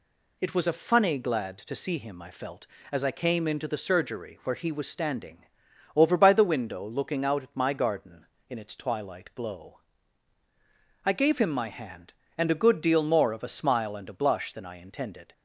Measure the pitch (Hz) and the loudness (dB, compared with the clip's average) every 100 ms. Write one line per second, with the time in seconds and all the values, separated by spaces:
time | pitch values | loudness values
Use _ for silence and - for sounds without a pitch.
0 | _ _ _ _ 180 180 175 - - 233 | _ _ _ _ -2 0 0 -2 2 4
1 | 202 139 123 113 95 95 - 139 - 160 | 4 0 0 -2 -2 -10 -8 -4 -2 -4
2 | 110 90 85 - 90 87 - - - 139 | -6 -12 -14 -12 -12 -12 -18 -20 -6 -2
3 | 135 - 170 170 160 151 151 147 - 180 | -2 0 0 2 0 -2 -2 -4 2 0
4 | 151 104 85 87 - 123 165 151 139 - | 0 -8 -12 -10 -6 -4 -4 -4 -4 -2
5 | 156 131 85 - _ _ _ _ - 151 | -2 -4 -8 -18 _ _ _ _ -4 4
6 | 156 175 190 196 196 147 113 95 104 120 | 6 8 8 8 4 2 0 -6 -4 -4
7 | 135 139 139 143 131 135 131 135 120 101 | -2 -2 0 -2 -4 -2 -2 2 0 -2
8 | 90 85 _ _ _ 117 104 - 135 113 | -10 -20 _ _ _ -12 -4 -4 -2 -4
9 | 98 90 - - 117 90 80 - _ _ | -6 -12 -14 -8 -6 -6 -14 -20 _ _
10 | _ _ _ _ _ _ _ _ _ _ | _ _ _ _ _ _ _ _ _ _
11 | 196 190 277 294 196 135 113 - 107 87 | -4 0 0 2 0 0 -6 -8 -14 -14
12 | 87 _ _ - 165 156 226 180 156 165 | -20 _ _ -4 0 4 4 4 4 2
13 | 151 160 123 110 120 - 147 120 110 104 | 4 4 4 0 -2 0 2 2 0 -6
14 | 98 98 143 117 - - 95 90 92 - | -12 0 0 2 -4 -8 -12 -12 -14 -8
15 | 120 90 85 _ | -8 -10 -20 _